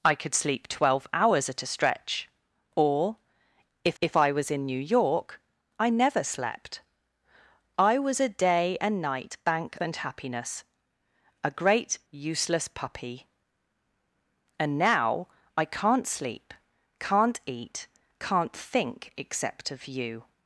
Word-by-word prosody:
I 155 Hz, -, +7 dB
could 155 Hz, -1 st, -8 dB
sleep 135 Hz, -1 st, +1 dB
twelve 135 Hz, 0 st, +2 dB
hours 200 Hz, -, +5 dB
at 130 Hz, -, -5 dB
a -, -, -8 dB
stretch, -, -, 0 dB, 0.5 s
or, 155 Hz, +8 st, +3 dB, 0.7 s
if 170 Hz, -2 st, +1 dB
if 170 Hz, -1 st, 0 dB
I 145 Hz, -2 st, +6 dB
was 145 Hz, 0 st, -1 dB
in 140 Hz, -2 st, -2 dB
New 130 Hz, -1 st, -3 dB
York, 240 Hz, -, +1 dB, 0.4 s
I 225 Hz, +2 st, +3 dB
NEVER 255 Hz, +5 st, +3 dB
slept. -, -, -5 dB, 1.0 s
I 215 Hz, +8 st, +6 dB
was 275 Hz, -2 st, 0 dB
a 265 Hz, -, +4 dB
Day 180 Hz, -3 st, +2 dB
and 205 Hz, -1 st, +1 dB
Night 135 Hz, -5 st, -4 dB
Bank 165 Hz, -1 st, -1 dB
and 170 Hz, -2 st, -3 dB
happiness, 120 Hz, -3 st, -6 dB, 0.8 s
a -, -, 0 dB
great, 200 Hz, +6 st, +3 dB
useless 160 Hz, +2 st, -1 dB
puppy. 125 Hz, -1 st, -10 dB, 1.3 s
And 145 Hz, -2 st, 0 dB
now 115 Hz, +10 st, +3 dB, 0.3 s
I 160 Hz, -, +3 dB
can't 220 Hz, -, +2 dB
sleep, -, -, -5 dB, 0.5 s
can't 220 Hz, +4 st, +3 dB
eat, 120 Hz, -3 st, -9 dB, 0.3 s
can't -, -, 0 dB
think -, -, -3 dB
except -, -, -4 dB
of 135 Hz, 0 st, -12 dB
you. 120 Hz, -4 st, -6 dB
155 Hz, 130 wpm, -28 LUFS, 135-200 Hz, 1.3 s, I